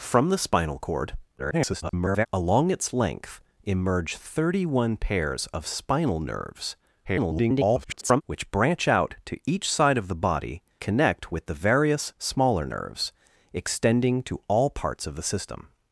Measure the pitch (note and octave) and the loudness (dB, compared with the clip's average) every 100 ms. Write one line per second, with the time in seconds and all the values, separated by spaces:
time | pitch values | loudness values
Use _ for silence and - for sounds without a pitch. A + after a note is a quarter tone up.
0 | - A#2+ D#3 F#3+ - F2+ D#2+ C#2 - D2+ | 4 2 4 0 0 0 0 -4 -4 -2
1 | - - - - - E3 - F#2+ - F2+ | -4 -6 -12 -10 -4 -2 -2 -2 -2 -2
2 | F2+ G2 A2 F#2+ E2+ A2 F3 - - B2 | 0 0 0 0 4 4 4 0 -2 0
3 | G2+ A1+ - - _ _ - F#2 F#2 F2+ | -2 -2 -12 -18 _ _ -2 0 2 2
4 | E2 - - - D#3+ G3 F3 B2+ A#2 A2 | 0 -8 -6 -2 0 0 0 0 0 0
5 | - G2 D2+ C2 - - - - - C3+ | 0 0 0 -4 -6 -8 -6 -10 -2 0
6 | D#3 D#2+ D2 G1+ G1+ - - - _ _ | 2 0 -4 -6 -8 -10 -12 -12 _ _
7 | - G2 F#2 D#2+ A#2 C3 G#2 B2 - - | -2 0 0 2 2 4 4 2 -2 -10
8 | - B2 - - - G2+ B2 F3 - G#2+ | 2 2 2 -8 -2 2 2 2 2 4
9 | E2 - - - - F3+ - - C#3+ B2+ | 2 -4 -10 -6 -4 -2 -2 2 4 2
10 | F#2 E2+ F#2+ D2+ A#1+ - _ _ - A2 | -2 -2 0 0 -4 -10 _ _ -2 4
11 | C#3+ F2 - E2 - D2 G2+ C3 D3+ D3 | 4 2 -4 -6 -6 -2 2 4 4 0
12 | - _ - - C3 F#2+ C2+ G1+ G1+ - | -4 _ -6 0 2 2 -2 -6 -8 -8
13 | - _ _ _ _ F2+ - - A#2 A#2 | -8 _ _ _ _ -8 -6 0 4 4
14 | B2+ B2+ - - - G#2+ C#3 - D2+ - | 4 0 -2 -8 0 2 2 0 -4 -4
15 | D#2 D2 - G2 - A1 - _ _ | -8 -6 -4 -4 -6 -12 -14 _ _